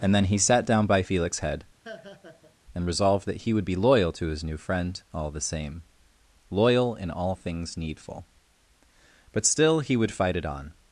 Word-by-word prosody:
And 100 0 +3
then 100 -1 +4
he 100 +2 +1
sat 120 +4 +5
down 110 -3 +3
by 100 -3 +4
Felix's 90 -2 -2
head, - - -5 1.1
and 90 -1 -5
resolved 100 +3 +2
that - - -6
he 115 - -1
would 105 -3 0
be 90 0 -3
loyal 95 -5 +4
to 85 - -7
his 80 0 -6
new 80 -1 -7
friend 90 +3 -4
all 75 -2 -6
the 75 +1 -10
same 75 +1 -5 0.7
loyal 120 +4 +3
in 95 -5 -8
all 90 +4 -3
things 85 -2 -8
needful. 80 -2 -10 1.1
But - - +1
still 155 +1 +5
he 135 -3 0
would 110 -3 0
fight 95 -4 -1
it 85 - -4
on. 75 0 -9
95 Hz, 185 wpm, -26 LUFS, 85-105 Hz, 1.1 s, sat